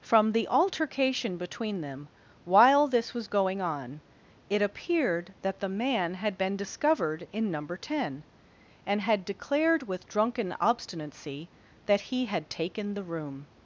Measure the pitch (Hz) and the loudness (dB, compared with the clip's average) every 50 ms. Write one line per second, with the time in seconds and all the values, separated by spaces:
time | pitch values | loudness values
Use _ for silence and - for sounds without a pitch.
0 | - - 226 220 214 220 208 226 214 - - 269 359 392 - - 311 - - - | 0 4 4 4 4 4 2 0 0 2 4 4 4 2 0 -4 -4 -4 0 0
1 | 269 262 254 - - 208 180 165 180 175 - - 233 214 202 185 151 143 135 135 | 0 0 0 -2 -4 -4 -4 -4 -6 -8 -6 -6 -4 -4 -4 -4 -4 -6 -8 -10
2 | 147 - _ - - - - - - 175 185 202 233 262 277 285 294 277 247 233 | -12 -16 _ -20 -20 -20 -20 -18 -4 4 8 8 8 10 8 6 4 4 2 0
3 | 226 - - 240 214 - - 202 196 185 190 196 190 170 151 143 131 123 143 151 | 0 0 -6 -8 -6 0 0 2 2 2 0 -2 -2 -2 -2 -4 -6 -10 -12 -14
4 | - _ - - _ - - - _ _ 202 214 208 202 - - - - 339 330 | -16 _ -20 -20 _ -20 -20 -20 _ _ 0 0 0 0 -2 -8 -4 0 0 2
5 | 285 202 170 170 175 - 190 - - 190 190 - 208 190 190 202 240 269 262 208 | 2 2 0 0 -4 -8 -16 -4 -4 -4 -4 -2 -4 -4 -2 -2 0 0 0 0
6 | 175 165 180 180 202 214 190 - 190 190 196 190 202 - - - - 294 320 - | 0 -2 -2 -2 -4 -4 -2 0 -2 -2 -2 -4 -6 -8 -6 0 2 2 4 4
7 | 180 156 156 165 175 - - 214 226 208 165 147 151 147 175 180 - - 302 302 | 2 -2 -2 -4 -8 -8 -4 -2 0 0 -2 -2 -4 -6 -8 -8 -6 -4 -2 -2
8 | 233 151 131 147 - _ _ - - _ - - - - - _ _ 190 202 214 | -2 -4 -4 -8 -12 _ _ -20 -20 _ -20 -20 -20 -20 -20 _ _ -2 -2 0
9 | 196 220 220 202 180 - 196 - - - 285 294 320 330 330 320 285 202 185 180 | 2 2 0 0 0 -6 -8 -8 -4 -2 0 2 4 4 2 2 0 -4 -6 -6
10 | - - - 208 214 240 233 - 202 180 170 - 170 208 240 - - - - 165 | -6 -4 0 0 0 0 0 -2 -4 -4 -2 0 2 2 2 0 -4 -10 -8 -8
11 | 151 147 - - - 151 139 143 165 - - - - - - - _ - 202 202 | -8 -8 -10 -12 -10 -10 -8 -8 -10 -14 -18 -20 -20 -20 -20 -12 _ 0 0 0
12 | - - 254 254 254 214 - 175 - - - - 165 175 - - 202 202 202 202 | 2 -2 -2 -2 -2 0 -2 -4 -4 -4 -6 -4 -4 -4 -4 -6 -6 -6 -6 -6
13 | 196 175 170 160 151 143 139 139 143 _ - _ _ | -6 -6 -6 -6 -6 -6 -8 -10 -14 _ -20 _ _